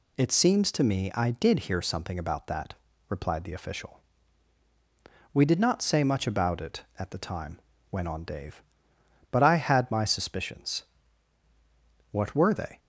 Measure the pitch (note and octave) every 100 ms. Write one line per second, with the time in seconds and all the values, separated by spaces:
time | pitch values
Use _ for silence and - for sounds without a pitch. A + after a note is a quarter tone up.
0 | _ - C3 - F3 G3+ G3 - B2 F#2+
1 | F#2+ A2+ A#2+ A#2+ A3 E3+ - F2+ - E2+
2 | E2 F2+ E2 D2 - D#2 D2 - _ _
3 | _ G2 - E2 F2 E2 - - - -
4 | _ _ _ _ _ _ _ _ _ _
5 | - _ _ C#3+ D3 E3+ A#3 - - D#3
6 | C#3 C3+ - G2+ F2+ E2+ E2 - - -
7 | F2+ F2+ - F2 D#2 E2+ _ _ _ G2
8 | F2 D#2+ E2 D2+ D2 - _ _ _ _
9 | _ _ _ B2+ C#3+ E3+ - C3+ B2+ A2
10 | G#2+ - - F#2 - - - - _ _
11 | _ _ _ _ _ _ _ _ _ _
12 | _ G#2 G#2 C#3 F#3 G3 E2 -